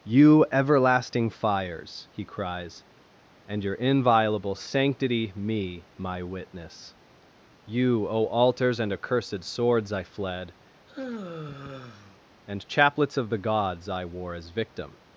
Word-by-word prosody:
"You, 150 +7 +8
everlasting 130 -4 +3
fires," 95 -5 -4
he - - -10
cries, 90 -1 -9 0.6
"and 105 0 -5
your 100 0 -3
inviolable 110 -6 +3
sanctity 130 -2 -1
me 100 -5 -5
my 90 -1 -7
witness; 90 -2 -13 0.7
you, 120 -1 +1
O 110 0 0
altars 125 0 +2
and 110 -3 -2
accursed 105 -2 -3
swords 120 0 0
I 95 -3 -3
fled, 90 -2 -8 1.9
and 100 -1 -9
chaplets 145 0 +3
of 125 -6 -1
the 115 - -2
gods 100 -3 -2
I 90 -1 -5
wore 90 0 -10
as 85 -1 -13
victim! 110 +6 -8
105 Hz, 115 wpm, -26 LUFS, 95-125 Hz, 1.9 s, You